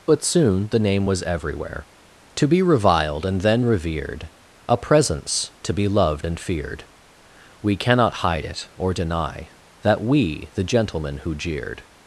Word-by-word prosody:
But 155 -2 +3
soon 105 - +3
the 115 - +2
name 100 -2 +1
was 95 -2 0
everywhere, 85 -2 -6 0.5
To 150 - +3
be 175 +4 +4
reviled 85 - +3
and 95 -1 -2
then 110 +3 +3
revered: 85 -10 -3 0.4
A 120 - +3
presence 125 - +2
to - - -2
be 100 0 0
loved 85 -7 +1
and 85 0 -4
feared, - - -7 0.8
We 105 -1 +1
cannot 120 0 +2
hide - - 0
it, - - -8
or 95 0 -2
deny 85 -2 -4 0.3
That - - +3
we, 115 - 0
the - - -2
gentlemen 90 -8 -1
who 80 +2 -6
jeered. 75 -1 -7
95 Hz, 155 wpm, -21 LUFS, 85-115 Hz, 0.8 s, be